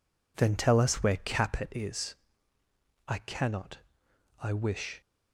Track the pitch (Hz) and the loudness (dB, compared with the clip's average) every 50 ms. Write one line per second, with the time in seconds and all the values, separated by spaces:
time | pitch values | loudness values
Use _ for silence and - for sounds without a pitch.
0 | _ _ _ _ _ _ _ - 123 107 104 - - 123 117 117 120 123 - - | _ _ _ _ _ _ _ 2 2 2 2 2 4 6 6 6 6 4 2 2
1 | - 104 95 - - - - - 110 - - - - - - 123 107 101 - - | 2 2 2 2 -2 -4 0 0 0 0 0 -4 -4 -6 -6 -6 -6 -6 -6 -8
2 | - - - _ _ _ _ _ _ _ _ _ _ _ _ _ _ _ _ _ | -8 -8 -10 _ _ _ _ _ _ _ _ _ _ _ _ _ _ _ _ _
3 | _ - 110 98 - - - - 135 117 107 95 - - - - _ _ _ _ | _ -6 -6 -6 -6 -10 -4 -2 -2 -2 -2 -4 -8 -10 -18 -20 _ _ _ _
4 | _ _ _ _ _ _ _ _ - 107 104 104 113 110 98 - - - - - | _ _ _ _ _ _ _ _ -4 -2 -2 0 0 -2 -2 -2 -6 -10 -12 -16
5 | _ _ _ _ _ _ | _ _ _ _ _ _